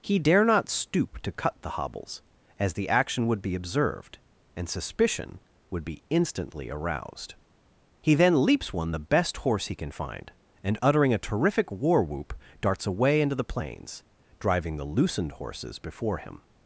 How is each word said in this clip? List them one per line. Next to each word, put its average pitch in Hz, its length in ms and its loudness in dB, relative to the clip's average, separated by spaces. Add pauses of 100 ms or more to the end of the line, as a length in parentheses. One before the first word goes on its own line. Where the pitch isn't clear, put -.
He 196 140 2
dare 170 260 6
not 220 260 4
stoop - 520 -2
to - 100 -4
cut - 300 -4
the 78 100 -6
hobbles, 58 500 -6 (380)
as 98 140 0
the 98 160 -4
action 120 380 2
would 110 140 0
be 95 140 -2
observed, 90 640 -2 (380)
and 87 120 -4
suspicion - 720 -2 (300)
would 85 160 -4
be 80 240 -8
instantly 92 600 -2
aroused. 76 640 -6 (680)
He 156 140 4
then 165 280 6
leaps 269 300 2
one 82 200 -2
the 80 80 -2
best 147 380 0
horse 107 300 0
he - 80 -6
can 73 160 -8
find, 53 440 -10 (300)
and 101 200 0
uttering 143 320 4
a 101 40 0
terrific 165 520 0
war 143 320 2
whoop 73 320 -6 (260)
darts 98 240 0
away 131 380 2
into 139 120 0
the 127 100 -2
plains, - 580 -8 (360)
driving 85 380 0
the 71 80 -4
loosened 87 480 0
horses - 460 -10
before 95 400 -4
him. 50 240 -14 (240)